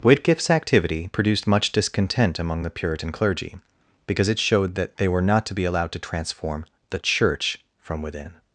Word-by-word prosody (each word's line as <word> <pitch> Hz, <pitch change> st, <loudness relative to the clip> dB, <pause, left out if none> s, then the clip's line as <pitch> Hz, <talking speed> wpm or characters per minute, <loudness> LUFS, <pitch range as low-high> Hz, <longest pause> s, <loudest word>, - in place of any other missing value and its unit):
Whitgift's 155 Hz, +8 st, +5 dB
activity 90 Hz, -, +2 dB
produced 105 Hz, -2 st, +1 dB
much 105 Hz, 0 st, +3 dB
discontent 100 Hz, -2 st, +1 dB
among 85 Hz, 0 st, -4 dB
the 85 Hz, -, -4 dB
Puritan 80 Hz, -2 st, -5 dB
clergy, -, -, -2 dB, 0.5 s
because 100 Hz, +1 st, +1 dB
it 110 Hz, 0 st, +1 dB
showed 95 Hz, -5 st, +2 dB
that 90 Hz, -3 st, -4 dB
they 100 Hz, -, +1 dB
were 90 Hz, 0 st, +1 dB
not 105 Hz, +4 st, +3 dB
to 100 Hz, -, -6 dB
be 95 Hz, -2 st, -2 dB
allowed 85 Hz, -2 st, -1 dB
to -, -, -7 dB
transform 80 Hz, -1 st, -6 dB, 0.2 s
the -, -, -5 dB
Church -, -, +1 dB, 0.2 s
from 80 Hz, -2 st, -7 dB
within. 75 Hz, +1 st, -10 dB
95 Hz, 175 wpm, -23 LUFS, 80-105 Hz, 0.5 s, Whitgift's